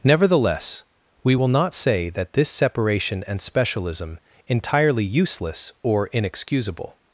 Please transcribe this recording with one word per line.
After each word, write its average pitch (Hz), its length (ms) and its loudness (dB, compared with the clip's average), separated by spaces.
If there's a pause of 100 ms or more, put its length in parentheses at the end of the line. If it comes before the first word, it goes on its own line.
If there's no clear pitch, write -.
Nevertheless, 143 800 2 (400)
we 131 120 4
will 131 140 2
not 147 280 0
say 92 360 2
that 92 240 -6
this 147 160 2
separation 107 760 0
and 98 140 -4
specialism 85 760 -2 (280)
entirely 131 580 2
useless 98 680 -2 (100)
or 104 240 2
inexcusable. 104 920 -4 (160)